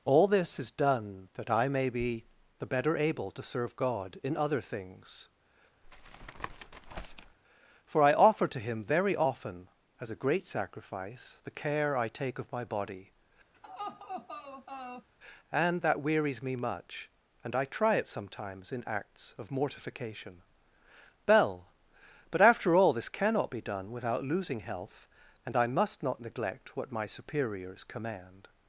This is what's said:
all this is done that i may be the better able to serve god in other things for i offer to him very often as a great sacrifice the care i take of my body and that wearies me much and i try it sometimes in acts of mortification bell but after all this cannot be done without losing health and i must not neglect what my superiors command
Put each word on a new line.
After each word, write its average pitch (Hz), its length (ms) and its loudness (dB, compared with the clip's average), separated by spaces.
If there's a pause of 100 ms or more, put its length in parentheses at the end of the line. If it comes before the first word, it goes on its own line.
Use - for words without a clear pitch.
all 151 240 8
this 190 320 2
is 123 120 -8
done 104 640 0
that 117 160 -4
i 117 160 4
may 135 220 0
be 120 360 -4 (340)
the 160 60 -6
better 139 320 0
able 147 340 0
to 127 120 -12
serve 120 320 -4
god 113 480 -2
in 139 120 -2
other 147 260 0
things 95 680 -10 (2500)
for - 160 4
i 143 120 10
offer 208 340 6
to - 120 -6
him 110 240 -4
very 165 320 2
often 101 540 -2 (320)
as 117 80 -8
a 107 60 -6
great 151 320 0
sacrifice 104 1000 -8
the 127 60 -10
care 147 460 -2
i 117 120 0
take 131 300 -6
of 123 120 -10
my 123 140 -4
body 98 480 -6 (2500)
and 170 320 2
that 156 180 2
wearies 147 420 0
me 131 120 -4
much 120 540 -6 (340)
and 113 120 -6
i 135 100 0
try 220 300 2
it 143 120 0
sometimes 98 680 -10
in 123 140 -6
acts - 500 -8
of 117 140 -12
mortification 117 920 -6 (840)
bell 113 460 4 (600)
but 165 100 2
after 196 340 8
all 185 160 10
this 113 160 -2
cannot 196 420 0
be 117 120 -6
done 98 320 -6
without 120 320 -2
losing 151 340 -2
health 98 480 -10 (380)
and 113 100 -6
i 120 120 6
must 160 360 0
not 131 160 -2
neglect 113 560 -6
what 131 160 -6
my 110 160 -4
superiors 101 800 -6
command 98 640 -10 (200)